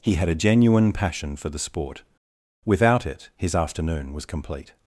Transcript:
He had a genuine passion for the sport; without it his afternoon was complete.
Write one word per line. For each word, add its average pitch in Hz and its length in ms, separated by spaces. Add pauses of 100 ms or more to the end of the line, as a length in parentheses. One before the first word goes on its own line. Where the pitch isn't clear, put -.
He 101 140
had 85 140
a 82 60
genuine 110 580
passion 78 420
for - 140
the 73 100
sport; 71 420 (640)
without 117 400
it - 320
his 90 160
afternoon 80 600
was 73 120
complete. 73 480 (220)